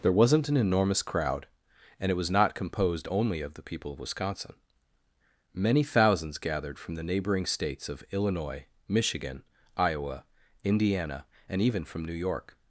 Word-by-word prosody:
There - - +5
wasn't 145 +10 +6
an 145 - +4
enormous 95 -3 +3
crowd; - - -2 0.5
and 95 0 +1
it - - +2
was 90 0 -1
not 105 +2 +5
composed 90 -3 -1
only 100 -4 +1
of 75 0 -7
the - - -15
people 70 - -9
of - - -15
Wisconsin. 95 0 -5 1.0
Many 115 +11 +4
thousands 105 - +4
gathered 75 -4 -4
from 80 - -8
the 80 - -7
neighboring 95 +2 0
states - - -2
of - - -9
Illinois, 85 -9 -2 0.2
Michigan, 95 -11 0 0.3
Iowa, 75 -6 0 0.4
Indiana, 100 -9 +1 0.2
and 95 0 -2
even 105 -8 +2
from 80 0 -7
New 85 - -7
York. 90 +2 -4
95 Hz, 155 wpm, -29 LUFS, 80-105 Hz, 1.0 s, wasn't